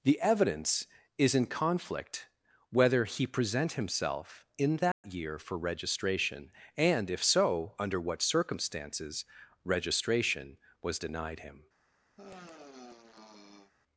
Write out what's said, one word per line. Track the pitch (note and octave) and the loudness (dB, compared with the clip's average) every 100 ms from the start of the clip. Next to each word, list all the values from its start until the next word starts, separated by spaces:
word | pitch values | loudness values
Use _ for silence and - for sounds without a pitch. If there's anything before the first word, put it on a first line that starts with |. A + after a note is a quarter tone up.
The | C3 D#3 | 4 4
evidence | F#3 A3 E3 D#2 D#2 - - - _ - | 4 4 4 2 -2 -2 -4 -18 _ 2
is | C3+ | 4
in | C3+ | 4
conflict | A#2 - D#3+ F3 - D2 - - - _ _ _ _ | 2 0 0 0 -4 -8 -8 -12 -14 _ _ _ _
whether | A#2+ B2+ B2+ | 6 6 6
he | A2+ - B2+ | 0 -2 -2
present | - A2 A#2+ D#3+ | 0 0 0 0
himself | - G2 - E2 C#2+ - - _ - | -2 -4 -2 -2 -2 -8 -20 _ 0
in | C#3+ D#3 | 0 4
that | F3+ - G#2 | 0 0 -8
year | F2+ D#2 D2+ | -6 -6 -6
for | - F2+ | -6 -2
registration | E2+ E2+ F2 - G2 F#2+ - C#2+ D2 - - - | -2 -2 -4 -2 0 0 -2 -6 -14 -20 -14 0
and, | E3 C#3+ F#2+ | 2 2 -2
if | F2+ | 0
so, | - F3+ F#3+ F2 E2 - | 2 4 4 0 -4 -4
under | G2+ F#2 | -2 0
what | E2+ E2 | -2 -2
circumstances | - D#3+ E3 F2+ - E2 D2 - D#2 D2+ - - - _ | 0 0 0 -4 -4 -6 -8 -8 -8 -10 -12 -20 -20 _
registration | F2+ F2+ E2 - - A#2 A2+ - C#2 C2+ _ _ | -2 0 0 -2 2 2 2 -2 -6 -18 _ _
was | E2+ E2 | -4 -4
denied | D#2+ D#2+ D#2+ D#2 | -4 -4 -6 -8
him. | D2 C#2 C#2+ _ _ _ _ - G3 F#3 E3+ D#3 C#3+ C3 B2 A#2 A2+ A2 G#2+ G#2 G2+ G2+ G2 _ _ | -14 -18 _ _ _ _ _ -20 -18 -16 -18 -18 -18 -18 -18 -20 -20 -20 -20 -20 -20 -20 -20 _ _